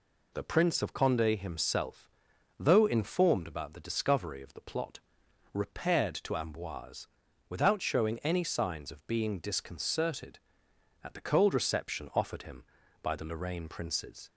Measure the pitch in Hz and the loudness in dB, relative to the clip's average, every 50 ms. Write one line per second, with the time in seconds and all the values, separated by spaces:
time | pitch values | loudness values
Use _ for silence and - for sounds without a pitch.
0 | _ _ _ _ _ _ _ 71 69 - - 160 175 175 - - 107 95 _ - | _ _ _ _ _ _ _ -10 -8 2 4 4 4 4 2 0 -4 -4 _ 2
1 | 139 135 127 117 113 110 110 101 98 95 85 80 - - - 101 76 65 - - | 2 4 4 4 4 2 2 0 -2 -6 -4 -4 -4 -2 0 -2 -2 -2 -8 -16
2 | - _ _ _ _ _ _ _ _ _ _ - 123 135 175 214 220 208 123 113 | -20 _ _ _ _ _ _ _ _ _ _ 0 4 6 6 6 6 6 2 0
3 | 104 - - - 185 180 139 98 80 - 76 80 78 73 80 85 78 85 - - | 0 0 2 4 4 4 4 2 0 -6 -6 -8 -8 -8 -10 -12 -10 -6 -6 -2
4 | - - 143 131 90 80 71 67 67 - - - _ - - 127 - - - - | 2 2 2 2 0 -6 -8 -8 -12 -12 -16 -16 _ -6 -6 -6 -6 -6 -12 -20
5 | _ _ _ _ _ _ _ _ _ _ - 101 101 _ _ - - 175 175 151 | _ _ _ _ _ _ _ _ _ _ -2 -2 -2 _ _ -4 0 2 2 4
6 | 113 90 78 - _ - 101 82 80 80 78 82 87 82 76 64 60 64 62 - | 2 0 -4 -8 _ -4 -4 -4 -4 -6 -8 -8 -8 -8 -8 -8 -10 -12 -14 -16
7 | - _ _ _ _ _ _ _ _ _ - - 139 185 214 196 - - - 127 | -16 _ _ _ _ _ _ _ _ _ -2 2 2 2 2 2 -2 0 2 2
8 | 110 107 113 - - 151 175 180 170 - - - 110 90 82 78 73 - 80 78 | 2 2 0 0 0 0 0 0 0 -2 0 0 0 0 -2 -6 -8 -12 -14 -14
9 | _ - 113 117 110 110 104 87 - 104 95 - - - 87 80 - - - - | _ -2 0 0 0 0 -2 -2 -4 -4 -4 -4 -6 -8 -10 -6 -4 -2 0 0
10 | 160 165 143 - - - - - _ _ _ _ _ _ _ _ _ _ _ _ | 0 0 -2 -6 -10 -14 -16 -20 _ _ _ _ _ _ _ _ _ _ _ _
11 | - - _ - _ - - 165 202 202 143 123 - - - - - - - - | -14 -12 _ -10 _ 4 6 6 6 6 4 2 2 2 0 -2 -2 -4 -8 -8
12 | 78 71 - - 107 - - 80 - 80 67 69 - _ _ _ _ _ _ _ | -8 0 0 0 0 0 -6 -10 -10 -10 -12 -14 -16 _ _ _ _ _ _ _
13 | - 80 78 80 82 80 82 80 87 90 90 85 82 80 - - 87 80 - - | -2 -2 -2 -2 -4 -6 -4 -4 -4 -4 -4 -4 -6 -8 -6 -8 -6 -4 -4 -6
14 | - 62 - - - - _ | -6 -8 -14 -16 -20 -20 _